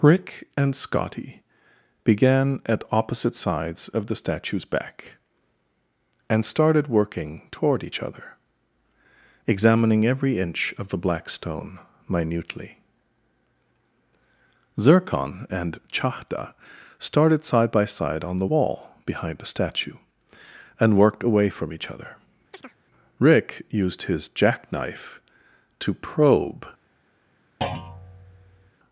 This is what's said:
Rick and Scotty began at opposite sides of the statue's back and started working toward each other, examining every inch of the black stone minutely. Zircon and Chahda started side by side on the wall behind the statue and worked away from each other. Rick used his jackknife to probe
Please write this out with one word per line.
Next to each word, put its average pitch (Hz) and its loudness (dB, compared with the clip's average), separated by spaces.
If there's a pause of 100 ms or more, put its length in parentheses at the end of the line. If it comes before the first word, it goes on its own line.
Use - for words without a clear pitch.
Rick 175 4 (100)
and 139 0
Scotty - -4 (600)
began 131 4
at 110 -2
opposite 110 -2
sides 82 -4
of 110 -4
the 110 -4
statue's - -6
back - -8 (1080)
and 110 2
started 156 2
working 87 -2
toward 143 -2
each 87 -10
other, - -12 (1080)
examining 110 4
every 131 0
inch 85 -4
of 98 -8
the 95 -4
black 85 -2
stone 80 -8 (300)
minutely. 85 -4 (2000)
Zircon 107 2
and 87 -4 (120)
Chahda - -6 (420)
started 156 2
side 117 2
by 104 2
side 78 -4
on 90 -4
the 95 0
wall - -2 (160)
behind - -6
the - -10
statue - -4 (840)
and 107 4
worked 104 4
away 104 2
from 80 -8
each - -12
other. - -16 (1000)
Rick 135 4
used 95 0
his 82 -2
jackknife - -2 (600)
to - -2
probe 92 2 (2250)